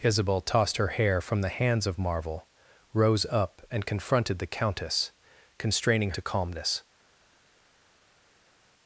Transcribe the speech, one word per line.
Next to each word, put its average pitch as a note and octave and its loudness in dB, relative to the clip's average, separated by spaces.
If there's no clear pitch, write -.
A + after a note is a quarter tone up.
Isabel G2+ 2
tossed - 2
her G2+ 2
hair F#2+ 2
from G#2 -2
the F#2 -2
hands A#2 0
of F#2+ -2
Marvel, E2 -4
rose A2 4
up - -2
and A2 -4
confronted G#2 0
the F#2 -4
countess, - -2
constraining A2 2
to F#2 -6
calmness. F2 -4